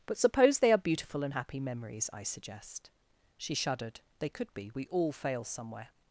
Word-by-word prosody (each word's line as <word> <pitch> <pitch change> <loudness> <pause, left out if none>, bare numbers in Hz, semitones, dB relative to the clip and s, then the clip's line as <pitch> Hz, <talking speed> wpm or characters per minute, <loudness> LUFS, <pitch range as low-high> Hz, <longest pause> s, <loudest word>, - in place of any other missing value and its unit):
"But - - -4
suppose 275 - +7
they 245 -3 +7
are 220 - +9
beautiful 160 -5 -2
and 140 0 -4
happy 135 +1 -5
memories?" 120 -4 -4
I 105 - -11
suggest. - - -8 0.5
She - - -5
shuddered. 115 -4 -2 0.2
"They 150 - -3
could 245 - -8
be! 100 +1 -10
We 135 +1 -6
all 175 -4 +1
fail 135 -4 -4
somewhere." 115 0 -9
135 Hz, 185 wpm, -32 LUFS, 120-170 Hz, 0.5 s, are